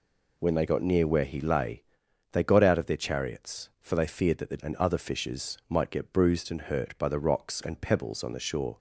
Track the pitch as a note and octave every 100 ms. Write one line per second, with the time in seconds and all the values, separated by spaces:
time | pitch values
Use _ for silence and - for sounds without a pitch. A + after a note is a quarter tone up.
0 | _ _ _ _ E2+ D#2+ D#2+ D#2 F2+ F2
1 | D#2+ D#2 C#2 C#2 D2+ D2+ A#1+ A1 _ _
2 | _ _ _ F2 E2+ G#2 G2 E2 D2+ D2+
3 | - C#2+ C2 A1 - - - _ - E2+
4 | D#2 - F2+ D#2 - D2 D2 D2 F2+ E2
5 | - C2 - C2 - - _ E2 - D#2+
6 | - F#2+ F2+ F2 - E2 - C#2+ - -
7 | C#2+ D2 D2+ C#2 - - D#2 E2 - F#2
8 | A#1 G#1 A#1+ B1 - D2+ B1+ G#1+